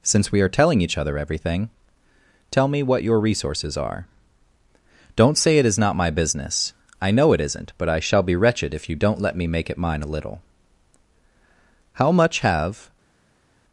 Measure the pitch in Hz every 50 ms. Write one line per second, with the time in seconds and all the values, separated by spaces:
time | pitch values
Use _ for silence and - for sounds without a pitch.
0 | _ - - 104 101 - - 101 98 92 - - 147 175 156 101 87 80 - -
1 | 73 73 71 73 73 - 80 78 - 85 82 92 107 113 _ _ _ _ _ _
2 | _ _ _ _ _ _ _ _ _ _ - 135 135 139 143 143 139 127 127 120
3 | - 110 113 110 104 110 101 - - 73 73 - - 76 71 76 67 50 50 50
4 | - _ _ _ _ _ _ _ _ _ _ _ _ _ _ _ _ _ _ _
5 | _ _ _ - 110 135 151 - - 165 156 151 131 113 98 113 107 101 71 90
6 | 87 85 76 87 82 73 - 73 65 73 - - - - _ _ _ _ - _
7 | 92 98 107 127 147 160 110 76 76 71 - - - - - - 85 82 80 80
8 | - - - 101 92 92 90 87 104 120 120 - - 71 71 76 - - 82 73
9 | 101 104 107 - 101 95 - 90 85 82 82 82 82 - - - 87 82 78 76
10 | 76 73 78 76 67 50 50 - _ _ _ _ _ _ _ _ _ _ _ _
11 | _ _ _ _ _ _ _ _ _ _ _ _ _ _ _ _ _ _ _ -
12 | 127 151 180 175 165 165 - - - 107 87 76 78 90 110 - - _ _ _
13 | _ _ _ _ _ _ _ _ _ _ _ _ _ _